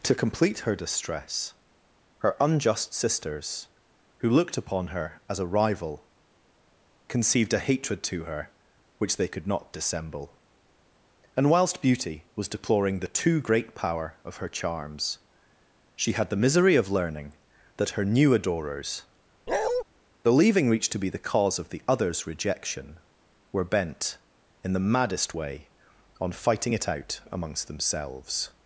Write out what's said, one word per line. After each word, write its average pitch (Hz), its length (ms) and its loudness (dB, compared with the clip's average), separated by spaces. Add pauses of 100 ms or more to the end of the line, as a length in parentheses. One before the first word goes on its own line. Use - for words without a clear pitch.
To 127 120 4
complete - 460 2
her 104 140 0
distress, - 760 -6 (640)
her - 240 0
unjust 143 500 2
sisters, - 760 -4 (540)
who 117 100 2
looked 170 260 4
upon 92 300 -4
her 80 420 -6
as 98 80 -4
a 92 80 -2
rival, 92 640 0 (1000)
conceived 117 460 2
a 104 60 2
hatred 131 460 -2
to 85 180 -4
her 76 280 -8 (460)
which 101 200 -2
they 92 100 2
could 80 180 -8
not 98 260 -2
dissemble; 78 680 -6 (960)
and 139 140 4
whilst 180 320 2
Beauty 101 520 0
was 104 120 -4
deploring 98 520 0
the 87 80 -4
too 165 340 2
great 113 340 0
power 82 500 -4
of - 120 -12
her - 120 -8
charms, 76 680 -6 (760)
she - 180 -2
had 110 180 0
the 101 120 2
misery 165 360 6
of 98 120 2
learning 80 440 -2 (420)
that - 200 -2
her 104 100 0
new 127 280 6
adorers, 80 720 -2 (1200)
believing 156 480 6
reach 113 200 2
to 104 80 -4
be 95 100 -2
the - 180 -6
cause 101 320 2
of 82 120 -10
the 87 180 -10
other's 110 360 0
rejection, 80 760 -6 (500)
were 95 140 -2
bent, 92 540 -4 (440)
in 92 120 -2
the 95 120 2
maddest 113 480 0
way, 73 380 -8 (500)
on 90 120 -2
fighting 117 420 0
it 110 160 -2
out 76 320 -6 (100)
amongst 82 380 -8
themselves. 69 840 -6 (140)